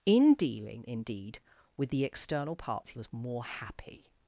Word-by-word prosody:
In 250 +9 +9
dealing, 115 - -4
indeed, 110 -3 -8 0.4
with 140 -2 -2
the 135 0 0
external 150 +3 +2
parts - - -7
he 125 - -15
was 110 -1 -11
more 120 +1 -6
happy. - - -12
120 Hz, 155 wpm, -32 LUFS, 115-145 Hz, 0.4 s, In